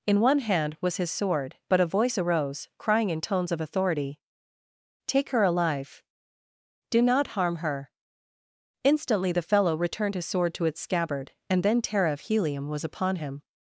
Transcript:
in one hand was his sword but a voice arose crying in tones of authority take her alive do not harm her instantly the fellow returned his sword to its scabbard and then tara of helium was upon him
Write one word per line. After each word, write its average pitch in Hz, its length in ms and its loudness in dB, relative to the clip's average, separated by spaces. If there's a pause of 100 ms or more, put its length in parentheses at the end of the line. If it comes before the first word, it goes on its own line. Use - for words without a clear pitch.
in 202 120 4
one 269 200 4
hand 165 420 0
was 180 160 -2
his 175 140 -2
sword 156 460 -2 (120)
but 185 100 4
a 180 60 4
voice 214 320 0
arose 165 600 -2
crying 214 320 0
in 160 120 -2
tones 180 300 -2
of 160 100 -2
authority 156 580 -2 (880)
take 277 240 0
her 226 120 2
alive 170 600 0 (880)
do 233 120 2
not 254 280 2
harm 175 280 -2
her 143 340 -6 (920)
instantly 220 480 2
the 170 100 2
fellow 190 340 2
returned 180 400 -2
his 180 100 -6
sword 175 300 0
to 165 100 -2
its 160 160 -2
scabbard 151 520 -4 (160)
and 180 140 2
then 226 180 2
tara 185 320 0
of 147 80 -6
helium 147 480 0
was 151 160 -4
upon 190 320 -2
him 143 260 -8 (200)